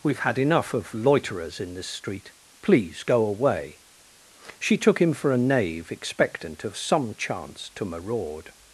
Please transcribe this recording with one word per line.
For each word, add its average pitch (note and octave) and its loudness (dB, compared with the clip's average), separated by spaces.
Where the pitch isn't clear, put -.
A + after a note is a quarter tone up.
"We've D3 2
had A#2+ 0
enough D3+ 2
of A2+ -4
loiterers A2 2
in F2+ -6
this F2+ -10
street. - -10
Please B2+ 2
go A#2+ 4
away." G2+ -2
She - 2
took - 4
him E3+ 6
for C#3 0
a B2+ 2
knave A2 0
expectant - -4
of G#2+ -8
some C3+ 0
chance D#2+ -8
to - -8
maraud. E2+ -8